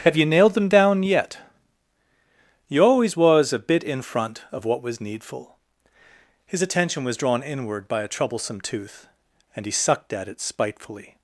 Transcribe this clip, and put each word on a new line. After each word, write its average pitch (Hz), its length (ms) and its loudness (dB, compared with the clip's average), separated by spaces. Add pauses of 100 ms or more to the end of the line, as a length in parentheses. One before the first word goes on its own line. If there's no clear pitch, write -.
Have 156 140 4
you 156 80 4
nailed 180 300 6
them 202 120 0
down 196 360 4
yet? 190 380 -2 (1300)
You 139 120 4
always 233 360 4
was 160 340 6
a 120 80 -2
bit 165 240 0
in 135 160 -6
front 113 500 -6
of 104 140 -10
what 117 180 -2
was 117 200 -8
needful." 110 560 -12 (880)
His 185 160 -4
attention 175 420 -2
was 120 140 -4
drawn 123 240 0
inward 117 440 -8
by 107 160 -4
a 104 60 -8
troublesome 113 540 -6
tooth, - 440 -10 (480)
and 104 120 -10
he 104 60 -6
sucked - 420 -2
at 98 160 -10
it - 100 -16
spitefully. - 840 -8